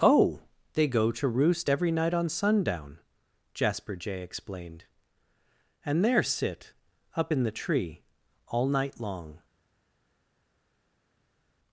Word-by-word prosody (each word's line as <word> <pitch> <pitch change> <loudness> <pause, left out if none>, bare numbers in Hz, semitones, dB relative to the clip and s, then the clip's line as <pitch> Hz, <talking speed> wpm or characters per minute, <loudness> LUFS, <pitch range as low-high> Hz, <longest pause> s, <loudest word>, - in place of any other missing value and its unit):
"Oh! - - +6 0.3
they 155 -1 +4
go 115 -3 +2
to 140 +3 -1
roost 150 +7 +2
every 155 +5 +3
night 165 +1 +1
on 170 -1 +1
sundown," 120 - 0 0.5
Jasper 105 - -1
Jay 95 +1 -6
explained. 90 -3 -10 1.0
"And 155 +6 +2
there 240 +2 +5
sit, - - -2 0.4
up 165 -1 +1
in 130 -5 +2
the 110 - -1
tree, 85 -6 -2 0.5
all 120 +2 +1
night 135 -2 -1
long. 90 -8 -7
130 Hz, 115 wpm, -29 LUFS, -, 1.0 s, Oh